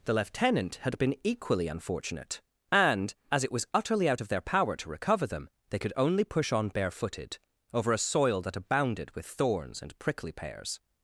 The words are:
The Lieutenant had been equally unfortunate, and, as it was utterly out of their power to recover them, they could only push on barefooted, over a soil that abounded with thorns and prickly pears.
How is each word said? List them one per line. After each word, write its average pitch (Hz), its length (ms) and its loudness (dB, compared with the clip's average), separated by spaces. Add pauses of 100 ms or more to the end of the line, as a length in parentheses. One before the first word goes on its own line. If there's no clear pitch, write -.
The 117 80 0
Lieutenant 110 640 0
had - 200 -4
been 135 260 2
equally 113 440 0
unfortunate, 80 760 -6 (300)
and, 135 420 4 (180)
as 139 120 2
it 131 80 -2
was 120 220 -2
utterly 208 340 2
out 127 140 2
of 107 80 -6
their 95 120 0
power 139 360 0
to - 140 -10
recover 175 360 0
them, 78 240 -8 (200)
they 104 100 -2
could 107 160 -2
only 170 280 2
push - 280 0
on 110 180 2
barefooted, - 680 -4 (360)
over 117 200 2
a 110 40 4
soil 123 440 2
that 95 160 -4
abounded 120 580 0
with 87 100 -8
thorns 90 560 -2
and - 180 -12
prickly - 320 -4
pears. - 480 -10 (240)